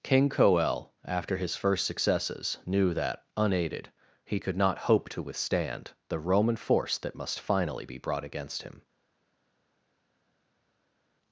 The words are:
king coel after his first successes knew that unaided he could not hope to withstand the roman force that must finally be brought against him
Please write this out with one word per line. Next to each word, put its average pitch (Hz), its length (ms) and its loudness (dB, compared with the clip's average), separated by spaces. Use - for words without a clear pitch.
king 135 260 4
coel 85 640 4
after 90 320 -2
his 87 180 -2
first 98 300 0
successes - 800 -2
knew 92 280 2
that 71 300 -4
unaided 92 560 0
he 101 160 -4
could 90 160 -4
not 95 340 0
hope 110 200 4
to 87 120 -8
withstand 71 720 -4
the 82 120 -4
roman 101 360 2
force - 420 0
that - 180 -8
must 71 240 -8
finally 76 460 -2
be 62 140 -12
brought 73 260 -4
against 71 380 -10
him - 200 -16